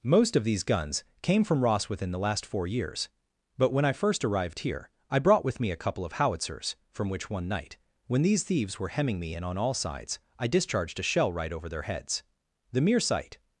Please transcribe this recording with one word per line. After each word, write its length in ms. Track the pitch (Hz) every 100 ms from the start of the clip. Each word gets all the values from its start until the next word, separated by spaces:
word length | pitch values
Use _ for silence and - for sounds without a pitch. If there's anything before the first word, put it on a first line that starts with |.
most 320 | 117 185 233
of 80 | 143
these 200 | 110 101
guns 400 | - 104 76 - - _
came 220 | - 208
from 200 | 208 151
Ross 240 | 123 104 -
within 240 | 120 92
the 80 | 90
last 260 | 101 104
four 200 | - 104
years; 440 | 87 120 87 - - _ _ _ _
but 160 | - 127
when 140 | 131
I 80 | 143
first 320 | 131 202 196
arrived 340 | 120 98 87 -
here, 300 | 135 73 - _ _
I 80 | 139
brought 260 | 151 208
with 140 | 135 -
me 100 | 113
a 120 | 85
couple 220 | - 95
of 100 | 85
howitzers, 640 | - 143 82 - 73 - - _
from 200 | - 101
which 200 | 95 -
one 180 | 98 90
night, 300 | 98 71 - _ _ -
when 160 | 123
these 200 | 175 208
thieves 360 | - 175 98 -
were 80 | 92
hemming 320 | - 139 92
me 160 | 85
in 80 | 82
on 160 | 90 92
all 160 | 120
sides, 420 | 131 85 67 57 - _ -
I 80 | 123
discharged 520 | 170 - 101 82 -
a 40 |
shell 280 | - 175 120
right 220 | 85 80
over 160 | 82 82
their 140 | 80
heads. 400 | 92 90 - - _ _ _ _ _
The 100 | 123
mere 180 | 165 240
sight 380 | - 92 - - _ _